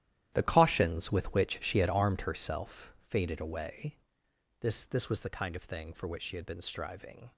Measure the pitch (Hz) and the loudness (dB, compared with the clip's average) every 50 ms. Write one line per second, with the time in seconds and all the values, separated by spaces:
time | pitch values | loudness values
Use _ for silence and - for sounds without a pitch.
0 | _ _ _ _ _ _ _ - - - - 165 165 156 - - 98 82 82 82 | _ _ _ _ _ _ _ 0 0 6 8 8 8 8 6 4 4 2 4 0
1 | - - 104 92 - - - 101 92 - - - - - - 107 87 87 - 98 | 0 2 2 0 0 2 2 2 2 2 -2 -4 -2 2 4 4 4 4 4 4
2 | 101 104 - - - 80 80 - - - 78 80 87 - - - - - - - | 4 4 2 0 -2 -2 0 2 2 2 0 -2 -6 -8 -12 -14 -16 -16 -20 -20
3 | _ _ - 107 90 82 82 - 85 80 82 80 80 82 - - - 151 - _ | _ _ 0 0 0 0 -2 -4 -6 -6 -4 -4 -6 -6 -8 -8 -8 -8 -8 _
4 | _ _ _ _ _ _ _ _ _ _ _ _ - 117 104 - - - - 127 | _ _ _ _ _ _ _ _ _ _ _ _ 0 2 2 2 0 0 -2 -2
5 | - - 113 - - - - - 101 92 82 85 - - 92 82 78 80 82 - | 0 0 -2 -2 -2 -6 -4 -4 -4 -4 -4 -8 -8 -8 -8 -8 -8 -10 -10 -8
6 | - 85 85 90 - - - 87 82 - 87 90 - - - - 80 90 92 92 | -6 -6 -6 -6 -6 -6 -6 -8 -6 -8 -8 -4 -4 -4 -4 -4 -6 -6 -8 -12
7 | - - - - 113 120 _ | -14 -16 -16 -16 -20 -20 _